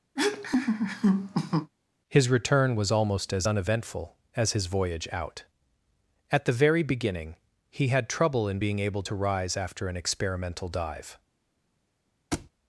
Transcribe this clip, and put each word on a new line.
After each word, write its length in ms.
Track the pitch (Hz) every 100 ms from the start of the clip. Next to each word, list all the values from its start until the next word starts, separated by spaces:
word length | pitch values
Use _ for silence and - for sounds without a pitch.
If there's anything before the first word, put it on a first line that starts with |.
| _ - 403 - - 254 - 220 208 - 208 190 - - - 160 156 _ _ _ _
His 200 | 147 123
return 460 | 127 - 143 131
was 160 | 110 98
almost 420 | 110 107 98 -
as 160 | 98 98
uneventful 720 | 104 92 113 - 85 85 _ _ -
as 160 | 110
his 140 | 110 90
voyage 420 | 98 92 82 -
out. 320 | 90 80 - - _ _ _ _ _ _ _ _
At 140 | 143
the 80 | -
very 300 | 120 147 165
beginning 540 | 143 127 113 87 78 82 _ _ _
he 180 | - 135
had 200 | 131 113
trouble 400 | - 160 127 104
in 120 | 98
being 220 | 104 104
able 240 | 101 101
to 120 | 95
rise 440 | 101 98 95 92 98
after 300 | 90 - 95
an 80 | 90
experimental 760 | - - 101 92 90 87 90
dive. 480 | 90 80 71 - - _ _ _ _ _ _ _ _ _ _ _ - - _